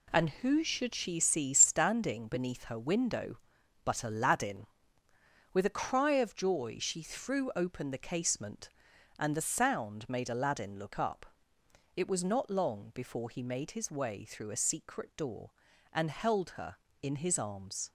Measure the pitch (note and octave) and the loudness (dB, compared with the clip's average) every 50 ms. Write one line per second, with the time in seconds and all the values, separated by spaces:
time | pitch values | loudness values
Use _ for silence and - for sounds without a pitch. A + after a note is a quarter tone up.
0 | _ - - E3 E3 D3+ - - - B3+ C#4+ D#4 E4 - - - C4 A#3+ - - | _ 4 4 4 4 4 -2 -2 2 4 4 4 4 2 -2 -2 -2 -4 -4 -6
1 | - F#3+ F3 E3 - - - E3 C#3+ C3 C3+ - - - - E3 D#3 F#3 A3 A#3 | -6 -4 -2 0 2 2 2 2 0 2 8 8 8 8 8 4 4 4 4 2
2 | G#3 D3+ G#2+ A2 A2+ A2 - B2+ B2+ B2+ B2 - - - A#2+ A2+ A2+ C#3+ F#3 A#3 | 0 0 -2 -4 -4 -4 -2 -2 -2 -2 -4 -6 -6 -6 -6 -4 2 2 2 4
3 | C4 A3+ D3 G#2+ G2+ G2 A#2 - - _ _ _ _ _ _ _ _ - - - | 4 2 0 -2 -2 -6 -8 -12 -16 _ _ _ _ _ _ _ _ 0 0 0
4 | - A2+ A2 A2 A#2+ C#3 E3+ - A#2+ G2+ G2 G2 G#2 - _ _ _ _ _ _ | -2 -4 0 2 6 4 4 4 2 -6 -6 -10 -14 -18 _ _ _ _ _ _
5 | _ _ _ _ _ _ _ - _ _ _ F#3+ F#3 G3+ - - - - - B3+ | _ _ _ _ _ _ _ -20 _ _ _ 2 2 2 0 -2 -2 2 2 4
6 | C#4 D4+ C#4+ C4+ A#3+ F#3+ - - F#3 F#3+ F#3 D3+ A#2+ A2+ A2 G#2 - - - E3 | 4 6 6 4 4 2 0 0 2 2 2 2 0 -4 -4 -4 -4 -4 -4 -6
7 | D#3 - - - - - C4+ C#4 C4 - - F3+ F3 F3+ - - D#3 C#3 C3 - | -8 -10 -12 -10 -4 -2 0 0 0 0 0 0 0 0 0 -4 -4 -4 -4 -6
8 | - - F3+ E3+ F3 - - - G#2+ G#2 - - - - _ _ - - - - | -4 -4 -4 0 0 0 0 0 -4 -10 -10 -12 -16 -20 _ _ -20 -20 -20 -20
9 | - _ _ - D3 D3+ D3 D#3+ - - - - A#3+ C4+ B3+ D#3 A#2 G#2 G#2 G#2+ | -20 _ _ -2 -2 0 0 0 -2 -2 2 2 2 2 2 0 -2 -6 -8 -10
10 | A2 - B2+ B2 B2+ - A#2 A#2+ C3+ C#3 C#3+ - G2+ G2 G2+ G2 G2+ - - - | -6 -2 -2 -2 -2 -2 0 0 2 0 0 -2 -4 -8 -6 -10 -10 -8 -4 -2
11 | D3 F#2+ - _ - - _ _ _ _ _ _ _ _ - _ _ _ _ - | -2 -2 -4 _ -16 -20 _ _ _ _ _ _ _ _ -20 _ _ _ _ -4
12 | F#3+ - F#3+ F3+ F3+ F#3 G#3+ C4 - - G3 F#3+ F3+ C#3+ A2 G2+ G#2 A2 - - | -2 0 0 0 2 2 2 0 0 0 0 0 2 0 0 -4 -10 -8 -8 -8
13 | B2 - - B2 A#2 A2+ - B2+ B2 B2 B2 B2+ D3+ - - A3+ G#3+ - D#3 C#3 | -8 -4 -4 -6 -6 -4 -6 -6 -4 -2 -2 -4 -4 -6 -6 -6 -6 -4 -2 -2
14 | C3+ A#2 G#2 G2 G#2+ - - - A2+ G#2+ G#2 - - - - D#3+ _ - - - | -2 -2 -2 -6 -10 -12 -10 -10 -8 -6 -2 0 0 0 0 -2 _ -10 -10 -10
15 | - - _ - D#3+ B2+ G2+ F#2 F#2+ G2 _ _ _ _ _ _ _ _ - D#3+ | -10 -10 _ -6 -4 -4 -4 -8 -12 -16 _ _ _ _ _ _ _ _ -2 0
16 | D#3+ D#3 C#3 - - A3+ A3 G3+ E3+ - - - E2+ D#2+ - _ _ _ _ _ | 0 0 -2 0 2 2 2 2 0 -2 -6 -8 -8 -8 -8 _ _ _ _ _
17 | - C#3 C#3+ C3+ D#3 F3+ - - A2+ G#2 G2+ G2 F#2+ F#2+ - - - - | -4 -4 -2 0 0 0 0 0 0 -4 -6 -10 -10 -10 -8 -8 -8 -6